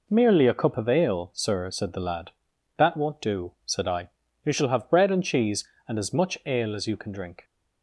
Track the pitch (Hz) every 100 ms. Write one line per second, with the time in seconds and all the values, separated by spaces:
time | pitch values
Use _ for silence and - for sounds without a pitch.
0 | _ 214 240 185 123 - 151 127 113 143
1 | 151 90 92 - - 95 92 - 98 92
2 | 90 85 85 _ _ _ _ - 160 160
3 | 147 147 110 98 87 _ - - 90 87
4 | 90 _ _ _ 151 147 139 123 - 170
5 | 196 185 - 139 107 104 - _ - 110
6 | 98 135 180 - - 127 110 104 110 104
7 | 107 98 90 87 _ _ _ _